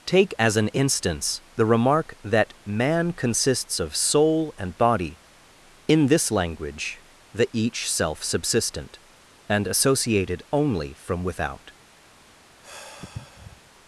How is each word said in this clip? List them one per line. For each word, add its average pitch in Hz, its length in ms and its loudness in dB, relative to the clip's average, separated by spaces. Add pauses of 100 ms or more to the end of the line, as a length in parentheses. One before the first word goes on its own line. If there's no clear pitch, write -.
Take 196 320 4
as 113 200 2
an 107 120 2
instance 101 720 -2 (140)
the 113 100 2
remark 120 580 2
that 104 300 0 (120)
man 151 480 0
consists - 680 -2
of 80 160 -4
soul 156 640 2
and 92 200 -8
body. 95 420 2 (680)
In 151 200 6
this 147 240 4
language, 80 720 -4 (280)
the 113 200 0
each 113 380 -2
self 80 340 -2
subsistent, - 760 -4 (480)
and 104 200 0
associated 98 760 0 (100)
only 113 420 0
from 90 300 -6
without. 82 480 -6 (2250)